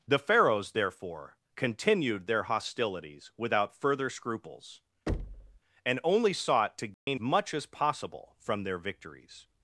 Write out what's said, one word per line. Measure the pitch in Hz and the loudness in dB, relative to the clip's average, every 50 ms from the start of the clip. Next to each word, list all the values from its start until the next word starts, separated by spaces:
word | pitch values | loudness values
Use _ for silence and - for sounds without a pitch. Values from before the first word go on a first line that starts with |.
| _ | _
The | - 139 139 | 2 2 2
Pharaohs, | - - 214 233 202 135 110 101 95 - | 4 4 6 6 6 6 4 2 -2 -2
therefore, | - 113 101 92 - - 98 90 82 76 71 - - _ _ _ _ | 0 0 0 0 -2 -6 -10 -10 -10 -12 -14 -18 -20 _ _ _ _
continued | - 135 120 110 - - 208 220 190 151 120 107 98 87 | -2 -2 -2 -2 0 2 2 2 4 2 0 -2 -2 -2
their | 98 113 107 95 | 0 0 0 2
hostilities | - 113 107 - - - - 120 104 92 87 80 76 73 73 - - _ | 0 -2 -2 -2 -6 -4 -2 -2 -2 -2 -6 -10 -12 -16 -18 -20 -20 _
without | - 117 113 113 104 101 101 - - | -6 -2 2 4 2 2 2 -2 -2
further | - 139 139 135 135 127 | 0 2 2 2 -2 -6
scruples, | - - - 123 113 110 - 80 67 58 - - - - _ _ _ _ _ - - - - - - - - - - - _ _ _ _ _ | -6 -6 -6 -6 -6 -6 -8 -14 -16 -16 -18 -20 -20 -20 _ _ _ _ _ -4 -4 -2 -4 -10 -14 -18 -18 -20 -20 -20 _ _ _ _ _
and | 123 127 131 | -2 -2 0
only | - 165 190 226 240 202 | 2 2 4 4 4 2
sought | 185 - - - 143 120 107 101 _ - | 0 0 0 2 2 2 2 0 _ -8
to | 123 | -10
gain | 104 95 _ _ 139 139 127 | -10 -10 _ _ -4 -4 -2
much | 117 127 160 202 202 - | 0 2 2 2 0 0
as | - 151 - | -6 -6 -8
possible | _ - - 147 151 143 - - 87 - 67 - _ _ _ | _ -4 0 0 0 0 -2 -8 -10 -10 -14 -16 _ _ _
from | - - 107 101 95 | -4 -4 -4 -2 -2
their | 98 92 87 | -4 -4 -4
victories. | 85 101 92 _ - 85 71 64 - _ - - - _ _ _ | -4 -8 -8 _ -16 -18 -18 -20 -20 _ -20 -20 -20 _ _ _